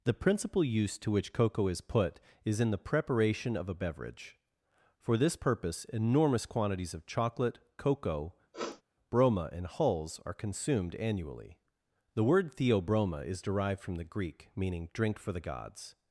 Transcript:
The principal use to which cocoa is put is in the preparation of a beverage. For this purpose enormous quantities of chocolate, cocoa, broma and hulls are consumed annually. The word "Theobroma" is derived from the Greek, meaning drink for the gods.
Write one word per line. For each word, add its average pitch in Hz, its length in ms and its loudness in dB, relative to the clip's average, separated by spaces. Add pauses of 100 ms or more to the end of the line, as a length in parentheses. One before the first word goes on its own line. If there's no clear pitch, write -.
The 117 120 2
principal 202 480 0
use 110 340 2
to - 140 -4
which 101 220 0
cocoa 107 340 2
is 90 120 -2
put 95 400 0 (240)
is 107 160 0
in 117 120 2
the 98 80 0
preparation 113 760 0
of 90 140 -4
a 92 60 -4
beverage. 71 640 -8 (580)
For - 180 0
this 139 200 2
purpose - 520 -2
enormous 120 600 2
quantities 98 480 -2
of 82 120 -12
chocolate, 117 540 -2 (160)
cocoa, 90 600 -2 (760)
broma 117 400 4
and 87 160 -6
hulls 85 580 -2
are 87 80 -8
consumed 101 600 -2
annually. 78 640 -6 (560)
The 110 80 2
word 170 320 4
"Theobroma" 101 720 2
is 92 160 -6
derived 98 400 0
from 92 140 -6
the 85 100 -6
Greek, 87 500 -8
meaning 90 380 -4
drink 107 260 0
for - 140 -6
the 85 80 -6
gods. 62 560 -12 (140)